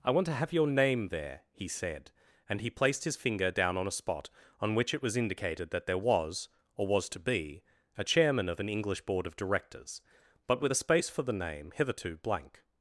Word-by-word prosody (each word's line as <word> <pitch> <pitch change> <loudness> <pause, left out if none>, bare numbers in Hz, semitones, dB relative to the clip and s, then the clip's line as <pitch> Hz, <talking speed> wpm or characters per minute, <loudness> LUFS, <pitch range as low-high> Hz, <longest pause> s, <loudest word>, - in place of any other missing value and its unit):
"I 125 - +4
want 180 +7 +4
to 165 - -1
have 160 +3 -2
your 160 -3 +5
name 135 -7 +4
there," - - -7
he - - -9
said. - - -5 0.4
And 100 - -2
he 120 +1 -3
placed 135 0 +2
his 160 -4 -1
finger 100 -8 +1
down 90 -1 +2
on 95 +1 -1
a 100 - -3
spot - - -4 0.3
on 105 +1 0
which 120 +5 +2
it 150 - -2
was 125 -2 0
indicated 110 -6 -2
that - - -3
there 90 - +1
was, 95 -6 +1 0.3
or 100 - -2
was 100 -2 +2
to - - -8
be, 75 -2 -2 0.4
a - - -2
chairman 145 - +5
of 85 - -4
an 100 +1 -3
English 105 -2 -2
Board 95 -2 -2
of - - -9
Directors, - - -3 0.5
but 125 +1 +2
with 140 -1 +3
a 135 - +3
space 165 +1 +4
for 155 - -3
the 125 - -2
name, 80 -6 -6
hitherto 85 -2 -2
blank. 80 - -5
110 Hz, 220 wpm, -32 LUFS, 95-135 Hz, 0.5 s, your